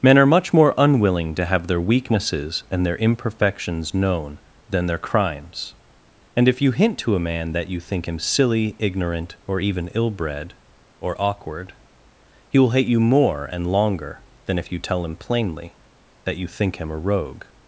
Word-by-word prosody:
Men 135 +1 +10
are 140 - +9
much 170 +6 +5
more 155 -3 +7
unwilling 100 - +3
to 90 - -1
have 90 -1 0
their 85 -1 0
weaknesses 100 - 0
and 90 -1 0
their 85 -1 0
imperfections 105 -8 -1
known 90 -7 -1 0.3
than 90 -2 -1
their 85 -1 -1
crimes; - - -3 0.6
and 120 +1 +5
if 125 0 +4
you 140 -1 +4
hint 210 - +2
to 110 - 0
a 85 -2 -1
man 85 -1 -4
that 85 0 -3
you 90 -2 -5
think 85 0 -6
him 85 -1 -5
silly, 110 - +1
ignorant, 85 -4 -3
or 95 -1 -2
even 90 -3 -2
ill 115 0 +1
bred, 80 -4 -7 0.5
or - - -5
awkward, 95 -3 -4 0.7
he 135 - +4
will 130 -3 +6
hate 130 +1 +3
you 120 -2 +3
more 115 - +3
and 90 +1 -4
longer, 95 -8 -1 0.2
than 95 - -2
if 85 - -5
you 90 - -4
tell 90 -1 -3
him 80 0 -8
plainly, 90 -6 -4 0.5
that - - -3
you 90 -1 -5
think 95 +1 -3
him 80 -2 -8
a 80 - -6
rogue. 100 +5 -3
95 Hz, 185 wpm, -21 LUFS, 85-115 Hz, 0.7 s, Men